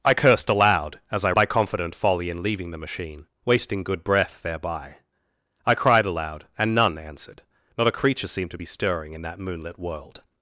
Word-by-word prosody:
I - - +7
cursed - - +5
aloud, 100 -7 +4
as - - -1
I - - +4
my - - +6
confident 85 -1 -1
folly 90 -1 0
in 85 0 -7
leaving 95 -5 -3
the 80 - -10
machine, 80 -1 -10 0.2
wasting 120 -5 +2
good 95 -3 -5
breath 100 0 +2
thereby. 80 -1 -7 0.7
I - - +5
cried - - +5
aloud, 80 -2 -6
and 110 +1 +1
none 105 -9 +4
answered. 75 -3 -11 0.3
Not 115 0 +2
a 115 - +5
creature 135 -1 0
seemed 90 -3 -4
to 90 - -12
be 85 - -11
stirring 80 -2 -3
in 80 - -12
that 85 +3 -9
moonlit 85 -2 -9
world. 90 -1 -10
85 Hz, 190 wpm, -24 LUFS, 80-100 Hz, 0.7 s, I